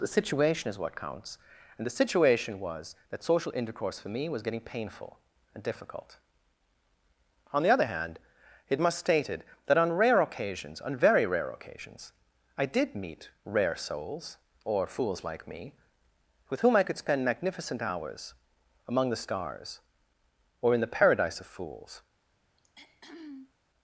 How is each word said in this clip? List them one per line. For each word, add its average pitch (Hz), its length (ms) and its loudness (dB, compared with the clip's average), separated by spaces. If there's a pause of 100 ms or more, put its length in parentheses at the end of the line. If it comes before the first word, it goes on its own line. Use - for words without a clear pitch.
The - 60 -2
situation 160 600 2
is 101 120 -6
what 80 160 -4
counts, 76 420 -10 (400)
and 110 80 -8
the 120 120 -4
situation 135 600 4
was 82 360 -8 (160)
that - 120 -10
social 165 320 0
intercourse 113 440 -4
for - 100 -10
me 131 200 -4
was 127 120 -4
getting 113 240 -6
painful - 540 -10 (340)
and 107 100 -14
difficult. - 540 -10 (1400)
On 143 80 4
the 170 80 4
other 247 160 6
hand, 85 340 -4 (520)
it 139 100 2
must 170 180 2
stated 143 460 0 (220)
that 143 100 6
on 165 160 4
rare 208 300 6
occasions, 95 580 -4
on 139 160 -6
very 175 300 6
rare 85 240 0
occasions, - 640 -16 (440)
I 143 60 2
did 247 320 -2
meet - 320 -8 (160)
rare 101 320 2
souls, 85 640 -8 (260)
or 98 240 0
fools 104 340 -2
like 82 260 -8
me, 87 260 -12 (760)
with 135 120 -2
whom 233 160 6
I 190 60 4
could - 140 -2
spend 139 280 0
magnificent 135 560 -2
hours 87 540 -6 (520)
among 127 220 0
the 113 140 -4
stars, 78 560 -8 (840)
or 120 120 6
in 120 60 4
the 113 160 -2
paradise 101 460 6
of - 40 -14
fools. - 580 -12 (1800)